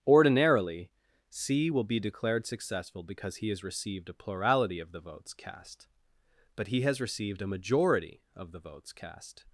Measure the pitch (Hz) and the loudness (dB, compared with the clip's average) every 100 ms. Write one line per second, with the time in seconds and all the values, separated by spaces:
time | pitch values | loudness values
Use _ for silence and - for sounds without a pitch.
0 | - 147 147 127 160 123 90 82 90 _ | 10 8 10 6 6 4 2 -6 -12 _
1 | _ _ _ - - 139 160 139 110 117 | _ _ _ -10 -2 0 2 0 0 0
2 | 104 - 117 113 - 117 - 95 85 92 | -2 -4 -2 -2 -4 -10 -6 -8 -8 -14
3 | 85 95 98 - 110 98 95 - 107 95 | -12 -10 -10 -6 -4 -4 -6 -8 -8 -8
4 | 87 - - 95 107 135 107 87 82 85 | -10 -14 -10 -2 2 2 2 -4 -10 -14
5 | 85 - - - - 90 90 - - _ | -14 -16 -18 -16 -16 -16 -20 -20 -20 _
6 | _ _ _ _ _ - 98 123 139 131 | _ _ _ _ _ -10 -4 0 0 0
7 | 120 - 104 95 98 95 92 135 180 113 | -4 -4 -6 -4 -6 -6 0 2 4 2
8 | 80 - _ - 90 85 78 73 - - | -2 -18 _ -16 -14 -14 -16 -16 -18 -16
9 | 82 85 - - - | -14 -14 -18 -20 -20